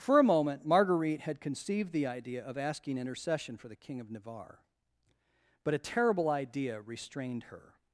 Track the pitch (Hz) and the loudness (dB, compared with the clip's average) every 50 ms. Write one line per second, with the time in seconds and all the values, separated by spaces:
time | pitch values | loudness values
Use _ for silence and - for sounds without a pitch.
0 | - - 277 294 277 226 170 156 147 147 139 139 147 156 165 190 202 185 180 165 | 4 6 6 8 8 8 6 6 4 2 -2 -4 2 4 6 6 6 6 4 2
1 | 160 156 156 147 - 160 147 - - 156 135 - - - 202 208 214 175 160 156 | 2 0 -2 -2 -4 -6 -6 -4 -6 -6 -6 -6 -4 -2 -2 -2 -2 -2 -2 -2
2 | 143 127 120 127 120 127 123 123 107 131 123 139 139 147 143 - _ 143 135 127 | -2 -2 -4 -8 -8 -8 -8 -8 -8 -8 -8 -4 -4 -4 -6 -6 _ -4 -4 -4
3 | 123 131 127 - - 170 160 147 - - 117 104 - 117 107 _ - - 139 123 | -4 -6 -8 -6 -2 -2 -2 -2 -2 -10 -12 -12 -12 -16 -18 _ -14 -12 -12 -12
4 | 117 107 110 110 101 113 113 107 92 - - _ _ _ _ _ _ _ _ _ | -10 -10 -12 -12 -12 -14 -14 -14 -14 -16 -20 _ _ _ _ _ _ _ _ _
5 | _ _ _ _ _ _ _ _ _ _ _ _ _ 151 151 139 - - - 233 | _ _ _ _ _ _ _ _ _ _ _ _ _ -2 -2 -2 -4 -4 0 2
6 | 240 233 208 180 165 156 147 143 139 120 117 143 135 123 113 107 104 110 117 113 | 4 4 4 4 2 2 0 0 -2 -4 -4 -4 -4 -4 -6 -8 -10 -12 -12 -12
7 | - - - 143 131 127 123 117 - - - 85 - - _ _ _ _ | -12 -12 -10 -8 -6 -6 -6 -8 -8 -12 -20 -20 -20 -20 _ _ _ _